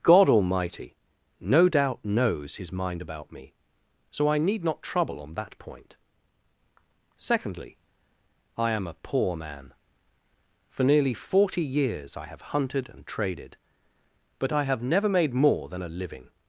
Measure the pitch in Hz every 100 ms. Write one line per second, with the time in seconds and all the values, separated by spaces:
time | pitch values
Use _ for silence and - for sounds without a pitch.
0 | - 180 170 113 92 92 90 - - _
1 | _ _ _ _ 87 139 180 147 139 -
2 | 104 107 123 80 73 - 87 92 92 87
3 | 82 78 76 92 - _ _ _ _ _
4 | _ - 147 151 165 220 165 151 - 180
5 | 147 73 73 87 107 - - 64 - -
6 | _ _ _ _ _ _ _ _ _ _
7 | _ _ - 233 104 82 64 - _ _
8 | _ _ _ _ _ - 117 110 90 80
9 | - 135 101 82 78 71 67 _ _ _
10 | _ _ _ _ _ _ _ - 131 147
11 | 135 117 - 190 202 - 147 135 131 85
12 | 71 - 76 78 - 147 131 139 - -
13 | - - 98 82 67 - _ _ _ _
14 | _ _ _ _ 131 151 139 127 123 175
15 | 202 190 151 123 143 87 73 90 87 85
16 | 90 67 62 _